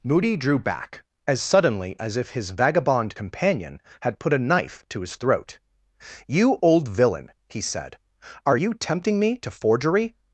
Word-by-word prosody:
Moody 175 - +2
drew 145 -4 +1
back, 130 - -6 0.2
as 135 -5 +1
suddenly 100 - +3
as 110 +1 -5
if 125 - -4
his 120 -8 -6
vagabond 125 - +2
companion 100 - -3 0.2
had - - -4
put 165 - -1
a 145 - +4
knife 130 +9 0
to 105 - -8
his 90 0 -9
throat. - - -1 0.7
"You 210 - +3
old 165 -3 +5
villain!" 95 - +1 0.2
he - - -8
said. - - -5 0.5
"Are - - +5
you 215 +6 +1
tempting 200 +2 -1
me 220 +4 +2
to - - -10
forgery?" 160 - +1
140 Hz, 165 wpm, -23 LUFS, -, 0.7 s, old